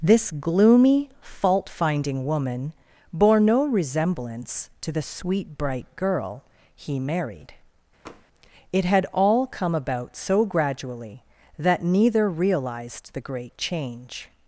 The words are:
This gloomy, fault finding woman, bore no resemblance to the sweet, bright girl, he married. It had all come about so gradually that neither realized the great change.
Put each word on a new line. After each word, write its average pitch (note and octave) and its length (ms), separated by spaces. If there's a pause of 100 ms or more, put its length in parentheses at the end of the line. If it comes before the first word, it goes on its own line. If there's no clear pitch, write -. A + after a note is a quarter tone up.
This A3 280
gloomy, A#3 800 (100)
fault - 480
finding C#3+ 560
woman, C3+ 480 (400)
bore G#3 260
no A3 240
resemblance D#3 1040 (120)
to - 100
the D3+ 120
sweet, F3+ 560
bright C3+ 380
girl, C3 480 (300)
he C#3+ 240
married. C3 540 (1200)
It F#3 120
had F#3 300
all G#3+ 320
come E3+ 300
about B2 400
so G3+ 280
gradually B2+ 800 (380)
that F3 240
neither G#3 480
realized C3 840
the C3 80
great B2 380
change. B2+ 720 (160)